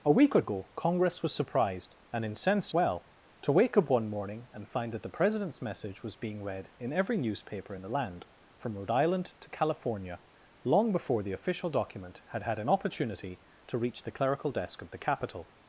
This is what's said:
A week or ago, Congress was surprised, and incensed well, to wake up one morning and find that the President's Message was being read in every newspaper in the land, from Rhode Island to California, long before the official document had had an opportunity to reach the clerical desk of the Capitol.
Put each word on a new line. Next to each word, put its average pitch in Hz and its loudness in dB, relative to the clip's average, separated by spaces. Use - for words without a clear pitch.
A 147 6
week 277 8
or 185 8
ago, 98 -2
Congress 180 2
was 160 -2
surprised, 104 0
and 113 0
incensed 180 0
well, 156 2
to 147 2
wake 214 6
up 160 2
one 113 4
morning 104 -6
and 104 -12
find 117 -4
that 113 -6
the - -8
President's 202 0
Message 104 -6
was 110 -8
being 104 -6
read 95 -6
in 123 -6
every 190 2
newspaper 104 -4
in 92 -8
the 95 -10
land, 107 -4
from 107 -6
Rhode 98 -6
Island 165 2
to - -18
California, 107 -2
long 190 4
before 120 0
the 95 -2
official 175 -4
document 101 -4
had 107 -6
had 110 -2
an 110 -2
opportunity 110 -2
to 127 -4
reach 120 -2
the 107 -6
clerical 135 0
desk - -4
of 95 -14
the 95 -14
Capitol. 123 -4